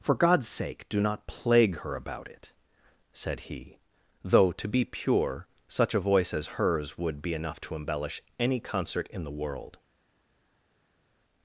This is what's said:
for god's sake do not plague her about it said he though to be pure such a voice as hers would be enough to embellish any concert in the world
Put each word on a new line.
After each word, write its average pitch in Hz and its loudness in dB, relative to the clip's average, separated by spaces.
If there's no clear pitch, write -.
for 139 2
god's 170 4
sake - -2
do 104 2
not 107 0
plague 117 4
her 71 -6
about 65 -10
it - -20
said - -6
he - -12
though 92 6
to - -4
be 120 2
pure 80 -2
such - 0
a 107 2
voice 95 2
as 78 -4
hers 80 -2
would 78 -4
be 82 -4
enough 78 -6
to - -8
embellish 76 -6
any 123 0
concert 92 -4
in 87 -6
the 73 -6
world 71 -6